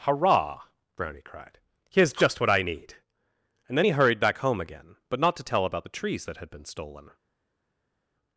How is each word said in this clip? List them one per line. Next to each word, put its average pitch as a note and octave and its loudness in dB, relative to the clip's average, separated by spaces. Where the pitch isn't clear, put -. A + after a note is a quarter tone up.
"Hurrah!" C#3+ 2
Brownie D2+ -8
cried. - -20
"Here's F3+ 4
just - 0
what A2+ 2
I G2 4
need!" E2+ -6
And B2+ -4
then F3+ 4
he G3+ 4
hurried C3 4
back G#2+ 2
home B2 -2
again D#2+ -14
but B2+ -4
not E3+ 2
to - -16
tell G#2+ 0
about F2 -4
the - -16
trees - -6
that - -10
had E2 -14
been D2+ -16
stolen. D2 -14